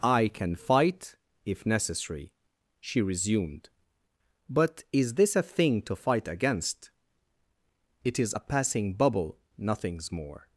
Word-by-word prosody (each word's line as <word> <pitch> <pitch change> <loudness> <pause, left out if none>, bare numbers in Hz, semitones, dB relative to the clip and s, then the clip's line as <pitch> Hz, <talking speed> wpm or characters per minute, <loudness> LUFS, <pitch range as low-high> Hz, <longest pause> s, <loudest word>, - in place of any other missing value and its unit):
"I 115 -2 +5
can 95 -5 -4
fight, 145 - +2 0.3
if 100 -2 -5
necessary," 85 -8 -1 0.5
she - - -1
resumed. 95 -4 -1 0.8
"But 160 +1 +2
is 130 -4 +2
this 205 - +5
a 190 - +4
thing 170 - +2
to - - -5
fight - - 0
against? - - -1 1.1
It 125 0 -1
is 115 -5 +1
a 105 - -5
passing 125 -7 0
bubble, 100 - +1 0.2
nothings 95 -5 -4
more. 75 -4 -10
110 Hz, 125 wpm, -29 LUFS, 90-135 Hz, 1.1 s, I